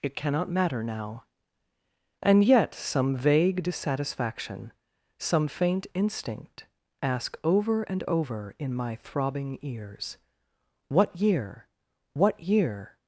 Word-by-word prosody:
It 140 -1 -3
cannot 150 +5 -1
matter 175 -10 0
now. 110 0 -7 1.0
And 200 0 +7
yet 245 0 +6
some 135 -1 0
vague 155 +8 +4
dissatisfaction, 140 -8 -4 0.4
some 155 -3 +1
faint 180 +5 -1
instinct, 190 - -4 0.4
ask 125 -3 -2
over 210 +6 +3
and 190 -3 -4
over 120 - -2
in 135 -4 -4
my 120 -2 -3
throbbing 135 +2 -4
ears: 110 -8 -8 0.7
What 190 +7 +4
year? 170 - 0 0.5
What 200 +8 +3
year? 165 - 0
145 Hz, 110 wpm, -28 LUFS, 125-185 Hz, 1.0 s, And